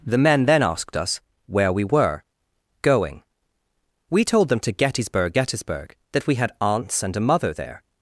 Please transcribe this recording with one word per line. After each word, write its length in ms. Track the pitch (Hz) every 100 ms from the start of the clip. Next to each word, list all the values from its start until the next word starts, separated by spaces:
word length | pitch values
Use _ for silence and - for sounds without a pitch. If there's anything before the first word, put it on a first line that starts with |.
The 140 | - 123
men 280 | 151 147
then 180 | 127 156
asked 340 | 104 82 - 80
us 220 | 85 - _ _
where 260 | - 98 98
we 120 | 92
were, 400 | 101 147 98 73 _ _ _ _ _ _
going. 400 | 143 127 82 69 _ _ _ _ _ _ _ _ _
We 160 | 185
told 240 | 233 226 165
them 100 | 113
to 100 | -
Gettysburg 640 | 101 135 131 110 98 87
Gettysburg, 640 | 131 131 110 - 76 73 _ _
that 160 | - -
we 80 | 127
had 180 | 117 -
aunts 420 | 104 107 98 -
and 120 | 98 98
a 60 |
mother 300 | 117 170 92
there. 320 | 76 64 58 _ _